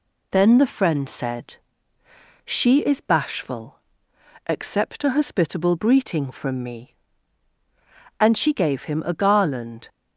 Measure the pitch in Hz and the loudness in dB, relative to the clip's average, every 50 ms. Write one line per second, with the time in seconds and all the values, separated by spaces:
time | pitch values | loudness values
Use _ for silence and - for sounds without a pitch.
0 | _ _ _ _ _ _ - 185 196 220 240 247 285 - - - 202 170 156 143 | _ _ _ _ _ _ 2 4 6 6 6 6 4 2 0 0 0 0 2 0
1 | 139 135 - - 131 120 120 120 - - - _ _ _ _ _ _ _ _ _ | -4 -6 -8 -6 -6 -6 -6 -8 -10 -14 -20 _ _ _ _ _ _ _ _ _
2 | _ _ - _ _ _ _ _ _ - - - - 240 254 294 - 285 277 - | _ _ -20 _ _ _ _ _ _ -8 -6 0 2 4 4 4 4 0 -2 -2
3 | _ - 175 151 135 - - - - - 127 117 110 139 _ _ _ _ _ _ | _ 0 0 0 0 -4 -10 -12 -8 -8 -10 -10 -10 -14 _ _ _ _ _ _
4 | _ _ _ _ _ _ _ - _ - 165 - - - - 202 - _ - - | _ _ _ _ _ _ _ -12 _ -6 -6 -4 -6 -4 -2 -2 -2 _ -4 -2
5 | - 277 247 294 285 - - - 165 - - 170 160 175 175 165 - 226 262 269 | -2 0 2 0 -2 0 0 -2 0 0 -2 -2 0 0 0 2 2 4 4 4
6 | - - - 156 139 131 - - - 139 131 127 123 123 120 113 120 _ _ _ | 2 0 -4 -4 -4 -4 -8 -6 -6 -4 -4 -4 -6 -8 -8 -12 -14 _ _ _
7 | _ _ _ _ _ _ _ _ _ _ _ _ _ _ _ _ _ _ _ - | _ _ _ _ _ _ _ _ _ _ _ _ _ _ _ _ _ _ _ -20
8 | - - _ _ 214 226 226 - - 311 294 - 180 151 139 127 - - 147 160 | -20 -20 _ _ 2 2 2 2 0 -2 0 0 0 -2 -2 -4 -4 -6 -6 -4
9 | - - 170 - 202 196 208 208 196 156 135 123 117 117 117 113 - - _ _ | -4 -4 -4 -2 0 2 2 2 2 0 -4 -6 -8 -10 -12 -16 -18 -20 _ _
10 | _ _ _ | _ _ _